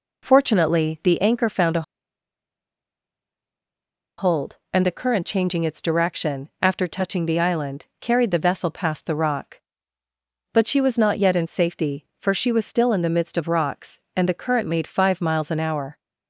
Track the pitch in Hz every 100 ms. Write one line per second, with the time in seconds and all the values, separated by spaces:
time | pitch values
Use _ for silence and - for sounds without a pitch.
0 | _ _ - 269 - 196 160 165 156 160
1 | 180 175 214 233 226 - 170 165 156 _
2 | _ _ _ _ _ _ _ _ _ _
3 | _ _ _ _ _ _ _ _ _ _
4 | _ - 185 160 - - _ 185 180 -
5 | 254 226 160 190 185 170 165 - 165 160
6 | 170 - 160 139 139 _ 185 - 180 -
7 | 185 180 165 165 175 170 143 139 - _
8 | - 240 240 170 175 185 165 - 170 151
9 | - 151 160 143 - - _ _ _ _
10 | _ _ _ _ _ 226 220 277 262 233
11 | 214 - 190 180 165 - 170 - 151 143
12 | _ _ - 190 247 226 - - 240 202
13 | 170 170 165 - 160 170 147 - - -
14 | _ - 175 170 - 247 - 165 156 -
15 | 190 185 165 160 151 156 160 151 139 -
16 | _ _